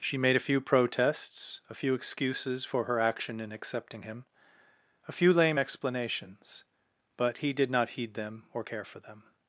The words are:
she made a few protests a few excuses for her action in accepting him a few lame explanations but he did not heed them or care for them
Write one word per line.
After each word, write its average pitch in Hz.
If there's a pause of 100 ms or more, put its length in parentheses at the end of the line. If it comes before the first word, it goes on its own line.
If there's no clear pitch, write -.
she -
made 131
a 127
few 135
protests -
a 113
few 135
excuses 131
for 120
her 120
action 113
in 110
accepting -
him 110 (840)
a -
few 180
lame 160
explanations 120 (540)
but 123
he 143
did 131
not 123
heed 113
them 110
or 117
care 107
for -
them 110 (260)